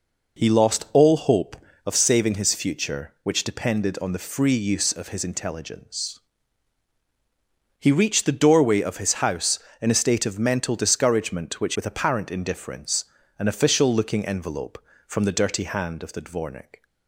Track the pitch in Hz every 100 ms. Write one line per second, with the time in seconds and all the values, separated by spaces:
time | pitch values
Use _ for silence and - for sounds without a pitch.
0 | _ _ _ - 113 110 110 - - 139
1 | 151 156 - 107 - - _ _ - -
2 | - 120 110 101 101 - 95 76 - 71
3 | 69 _ - - - - 123 107 98 92
4 | 95 90 - - 139 123 101 95 - -
5 | 87 95 90 87 92 80 76 - - -
6 | - - _ _ _ _ _ _ _ _
7 | _ _ _ _ _ _ _ _ 143 143
8 | 214 - - 135 151 160 123 104 92 -
9 | 101 - 127 87 - - - _ 113 110
10 | - 117 113 98 120 127 - 113 104 -
11 | 127 113 - 90 80 - 101 - 101 -
12 | 160 123 92 92 92 90 - 65 - -
13 | - _ _ - 104 - 151 - 135 113
14 | 107 107 95 98 87 73 62 - _ _
15 | _ - 101 87 101 - 95 101 87 82
16 | 82 - - 85 80 65 - - _ _